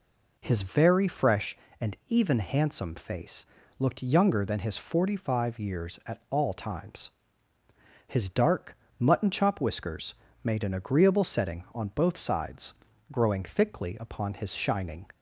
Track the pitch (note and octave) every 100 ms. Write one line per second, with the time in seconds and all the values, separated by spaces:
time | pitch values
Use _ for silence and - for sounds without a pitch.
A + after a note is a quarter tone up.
0 | _ _ _ _ - A2 F#2+ - E3 F#3
1 | G3 - B2+ G#2 - - _ _ A2 -
2 | _ A#3 F#3+ B2 F2+ C3+ D3+ - F2 D#2+
3 | - F2+ - - - _ _ _ C3 -
4 | B2+ D#3 G3+ A#2 G2+ G#2 G#2+ - - E3+
5 | F#3 G3+ - B2 A#2+ A#2 G#2 F2+ E2+ -
6 | - - _ C#3+ C3 F2+ A2 F#2 G2 -
7 | - _ _ _ _ _ _ _ _ -
8 | _ B2+ G2 - B2+ F#3+ - - _ _
9 | A#2+ E3 G3+ - G3+ - A#2+ - F2 D#2
10 | - - _ _ A#2 G#2+ G2+ F#2+ - C#3
11 | F#3+ F#3+ F3+ - F2+ E2 - A#2+ G#2 -
12 | F3 - - F2+ D2 B1+ - - _ _
13 | _ - A2+ G2 F#2 - G#3+ - F2+ -
14 | A#2 - G2+ G2+ G#2 - - G#2 F2+ D#2+
15 | F2 -